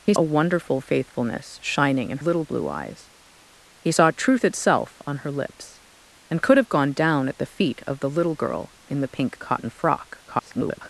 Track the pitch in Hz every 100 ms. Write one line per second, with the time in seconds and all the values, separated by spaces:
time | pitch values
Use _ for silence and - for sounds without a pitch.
0 | - 196 160 151 170 175 - 135 - 139
1 | 131 - 120 - - - - - 143 135
2 | 104 139 160 170 151 120 73 71 62 -
3 | - - - - - - - - 175 160
4 | 160 - - 262 196 - 208 143 - -
5 | - 143 151 139 - - - - - -
6 | - - - 165 - 269 247 156 139 139
7 | 160 147 131 - 139 - 175 - - 135
8 | 139 151 170 151 127 82 - - - 143
9 | 139 - 127 - - - 117 - 165 -
10 | - - - - - 123 - -